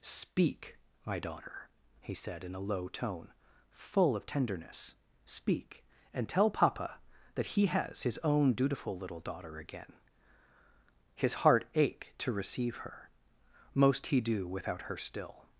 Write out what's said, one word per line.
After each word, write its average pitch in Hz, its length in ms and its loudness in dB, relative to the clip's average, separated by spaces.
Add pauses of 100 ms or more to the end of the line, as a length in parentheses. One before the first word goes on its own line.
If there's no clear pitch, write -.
"Speak, - 760 0 (260)
my 101 140 -2
daughter," - 500 -10 (300)
he - 160 -6
said 85 280 -6
in 92 120 -8
a 92 40 -6
low 95 280 -2
tone, 95 460 -6 (360)
full - 460 2
of 101 100 -4
tenderness; 107 720 -4 (300)
"speak, - 600 -2 (280)
and 120 140 -2
tell 208 220 4
papa - 540 2 (340)
that - 120 0
he 202 200 2
has - 360 -2
his 120 240 -2
own 147 300 4
dutiful 127 440 -2
little 90 240 -8
daughter 85 360 -8
again. 85 360 -12 (1200)
His - 220 0
heart 131 400 4
ache - 420 0
to - 140 -4
receive 107 460 -2
her; - 320 -14 (640)
most 139 340 4
he 135 120 4
do 110 280 0
without 92 360 -4
her 92 140 -6
still?" - 480 -10 (140)